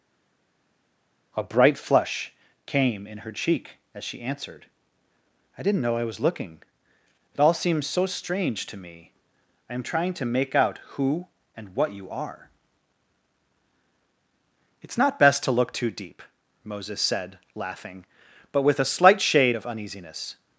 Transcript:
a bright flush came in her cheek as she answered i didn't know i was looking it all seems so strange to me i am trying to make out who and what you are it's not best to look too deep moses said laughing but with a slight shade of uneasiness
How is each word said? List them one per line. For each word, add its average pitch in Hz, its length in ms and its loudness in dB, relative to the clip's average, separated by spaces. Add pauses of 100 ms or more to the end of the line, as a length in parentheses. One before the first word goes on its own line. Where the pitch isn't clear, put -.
(1300)
a 107 80 -2
bright 127 360 4
flush - 520 0 (360)
came 117 400 0
in 107 120 -12
her 110 140 -10
cheek - 460 -2 (160)
as 104 100 -10
she - 160 -12
answered 117 460 -8 (920)
i 135 60 -12
didn't 190 180 2
know 120 160 0
i 120 80 -2
was 110 160 -6
looking 113 400 -2 (720)
it - 80 -4
all 170 140 6
seems 165 320 0
so 185 180 0
strange 180 600 -4
to - 100 -12
me 87 360 -16 (540)
i 123 60 -10
am 123 100 -4
trying 175 320 -2
to 131 120 -4
make 131 280 0
out 117 240 2
who 143 500 -2 (280)
and 101 180 -14
what 131 180 0
you 98 180 -12
are 117 400 -10 (2250)
it's - 160 -8
not 269 200 2
best 143 260 6
to 139 60 0
look 123 220 2
too 117 160 -2
deep 90 320 -10 (420)
moses 104 380 -8
said 95 380 -4 (160)
laughing 92 500 -10 (460)
but 139 120 2
with 139 160 4
a 135 60 2
slight 196 360 6
shade 127 360 4
of 113 140 -6
uneasiness 98 680 -10 (220)